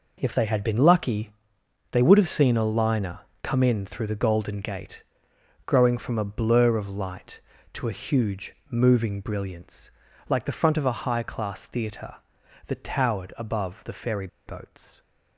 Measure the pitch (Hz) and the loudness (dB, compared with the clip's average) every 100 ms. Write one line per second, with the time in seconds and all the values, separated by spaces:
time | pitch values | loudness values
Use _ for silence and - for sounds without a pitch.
0 | _ _ 135 - 107 107 101 104 151 175 | _ _ -2 0 0 0 0 4 6 6
1 | - 107 110 _ _ _ _ _ _ 123 | 2 -2 -4 _ _ _ _ _ _ 2
2 | 123 202 175 - 135 117 110 110 110 110 | 6 6 6 2 4 4 2 2 2 0
3 | 95 82 - _ - 131 127 110 95 - | -2 -6 -16 _ -2 2 2 2 -4 -6
4 | 107 107 117 110 104 101 98 95 98 - | -4 0 2 2 -2 -6 -6 -8 -10 -18
5 | _ _ _ _ _ _ - 135 123 120 | _ _ _ _ _ _ 0 4 4 2
6 | - 113 104 104 113 120 120 113 101 98 | -2 -2 -2 -2 2 4 4 2 -4 -6
7 | 95 92 - - _ - _ - 120 92 | -6 -8 -14 -20 _ -20 _ -8 -6 -6
8 | - 131 110 98 - _ _ 117 123 123 | -2 0 0 -4 -12 _ _ 2 4 4
9 | 110 101 104 104 98 87 - - - _ | 2 -4 -4 -4 -4 -8 -14 -16 -16 _
10 | _ _ - 131 - - 156 151 135 113 | _ _ -4 -4 -4 0 0 2 -2 -2
11 | - 120 117 - 104 98 - 123 110 - | -2 -2 -4 -6 -6 -8 -8 -6 -6 -8
12 | - - _ _ _ - - 131 - - | -12 -14 _ _ _ -20 -10 -8 -6 -2
13 | 123 101 92 - 110 110 95 95 - - | 0 -2 -8 -10 -6 -4 -4 -8 -14 -8
14 | 120 107 95 _ - 92 - - - - | -6 -4 -6 _ -16 -14 -14 -20 -20 -20
15 | _ _ _ | _ _ _